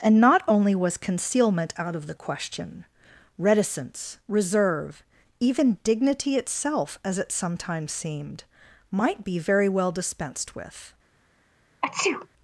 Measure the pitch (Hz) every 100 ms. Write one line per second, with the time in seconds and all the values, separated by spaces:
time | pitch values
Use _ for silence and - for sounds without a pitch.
0 | 220 220 240 370 - 208 202 190 180 -
1 | - 175 - 254 226 170 165 - 170 165
2 | 151 131 - 143 - - - - - _
3 | _ - _ - 185 214 - - 127 -
4 | - - - 208 180 208 196 156 147 151
5 | _ _ _ _ 247 269 269 190 214 226
6 | 269 277 285 269 - - 285 294 147 -
7 | 196 185 - - 175 170 - 165 151 -
8 | 165 147 143 143 _ _ - _ _ 190
9 | 247 403 196 175 160 202 202 190 185 180
10 | 180 - 151 - - - - - - _
11 | _ _ _ _ _ _ _ _ 269 -
12 | 392 277 - _